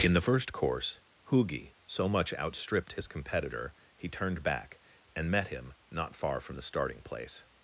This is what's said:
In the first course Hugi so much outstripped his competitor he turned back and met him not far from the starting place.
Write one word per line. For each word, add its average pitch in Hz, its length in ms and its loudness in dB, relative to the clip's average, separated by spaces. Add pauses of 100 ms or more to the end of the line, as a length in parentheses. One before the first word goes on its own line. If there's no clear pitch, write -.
In 87 100 6
the 85 80 8
first 123 340 2
course 64 480 0 (260)
Hugi 107 460 4 (120)
so - 220 0
much 98 280 2
outstripped 85 580 -2
his - 160 -6
competitor 71 680 -4 (220)
he - 100 -8
turned 92 380 -2
back 65 340 -2 (340)
and 80 160 -2
met 98 200 2
him 64 260 -10 (160)
not 85 260 -6
far 69 240 -2
from 71 180 -10
the 67 60 -8
starting 64 400 -2
place. - 440 -10 (200)